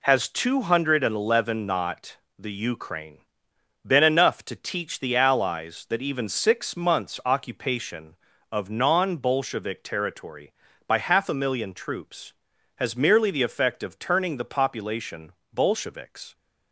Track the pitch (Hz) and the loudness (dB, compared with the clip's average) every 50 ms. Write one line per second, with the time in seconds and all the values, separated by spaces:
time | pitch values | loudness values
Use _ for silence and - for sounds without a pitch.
0 | - 139 135 127 - - - - - 240 269 277 214 170 175 170 165 156 156 151 | 6 6 4 4 4 -4 -6 -2 0 0 0 0 2 4 4 4 4 4 2 4
1 | 135 113 107 104 104 110 117 113 110 117 113 113 104 98 95 92 87 87 87 - | 4 2 0 0 2 4 4 4 4 2 -2 -2 -2 -2 0 0 0 -2 -4 -8
2 | - - - _ _ _ _ - 95 107 101 98 107 123 120 117 - - 87 80 | -12 -20 -20 _ _ _ _ -12 -10 -10 -6 -4 -4 -4 -4 -4 -6 -8 -8 -8
3 | 78 78 76 76 _ _ _ _ _ _ _ _ _ _ _ _ _ 98 131 143 | -8 -12 -18 -20 _ _ _ _ _ _ _ _ _ _ _ _ _ 4 6 6
4 | 156 156 156 165 180 160 120 - - - 120 - - - - 175 170 - - - | 6 6 6 6 4 4 2 0 -12 -12 -12 -10 -10 -8 -8 -8 -8 -8 -10 -8
5 | - 123 120 123 135 135 135 120 101 92 85 80 82 82 82 - - _ 117 117 | -4 -2 0 2 4 4 4 2 0 -2 -2 -4 -8 -12 -14 -18 -6 _ -4 -4
6 | 131 139 139 123 113 101 - - - 214 240 233 - - - 175 175 175 165 127 | -4 -6 -4 -4 -4 -4 -4 0 2 2 2 2 -2 -10 -8 -2 0 2 2 2
7 | 98 - - - - 127 135 135 - - 110 _ - 131 127 117 - - 90 80 | 0 -6 -12 -6 0 0 0 0 -2 -10 -14 _ -4 -4 -4 -4 -6 -10 -10 -12
8 | 78 78 87 _ _ _ _ _ _ _ - 104 95 95 107 113 127 143 160 175 | -14 -16 -20 _ _ _ _ _ _ _ -4 -4 -4 -4 -2 0 2 4 4 4
9 | 185 196 180 143 120 127 131 135 127 - - 110 92 101 92 _ _ - 117 104 | 2 0 -2 -2 -2 0 0 0 -2 -4 -6 -6 -4 -6 -8 _ _ -6 -4 -2
10 | 104 98 - - - 85 76 73 73 69 _ _ _ _ _ _ _ - 110 110 | -2 -4 -6 -8 -14 -14 -14 -16 -20 -20 _ _ _ _ _ _ _ 0 0 0
11 | - - 175 196 190 - 151 135 139 135 131 120 107 98 90 - - - 131 95 | 2 2 2 2 2 0 -4 -2 0 -2 0 -2 -4 -6 -8 -10 -8 -8 -8 -8
12 | 80 _ - - - - _ _ _ _ _ _ _ _ _ _ 131 113 104 120 | -8 _ -16 -18 -18 -18 _ _ _ _ _ _ _ _ _ _ -4 -4 0 2
13 | 135 170 208 226 220 202 165 139 123 113 - - 131 127 - _ 110 92 - _ | 4 6 6 6 4 2 2 0 0 0 2 0 0 0 0 _ -8 -8 -8 _
14 | - - 175 190 185 180 151 120 117 - - 139 135 127 - 113 101 107 113 117 | -2 0 0 0 0 -2 -4 -4 -6 -4 0 0 0 2 0 -4 -4 -4 -4 -4
15 | - - - 80 80 80 _ _ _ _ - 113 139 180 220 - - - 73 - | -6 -8 -10 -12 -14 -16 _ _ _ _ 0 2 2 2 2 0 -4 -8 -10 -10
16 | 62 _ _ - - - - _ _ _ _ _ _ _ | -14 _ _ -18 -18 -18 -20 _ _ _ _ _ _ _